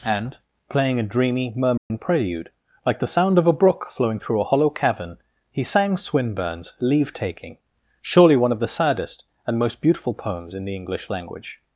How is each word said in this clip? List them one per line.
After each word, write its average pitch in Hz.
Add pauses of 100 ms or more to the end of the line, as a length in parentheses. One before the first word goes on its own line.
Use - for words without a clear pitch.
And, 110 (320)
playing 131
a 113
dreamy, 123
murmuring 123
prelude 95 (380)
like 123
the 120
sound 185
of 170
a 170
brook 185
flowing 113
through 107
a 98
hollow 147
cavern, 92 (340)
he 135
sang 202
Swinburne's 95
"Leave 135
Taking," - (440)
surely 170
one 123
of 110
the 113
saddest 131 (200)
and 117
most 117
beautiful 147
poems 87
in 95
the 98
English 92
language. - (140)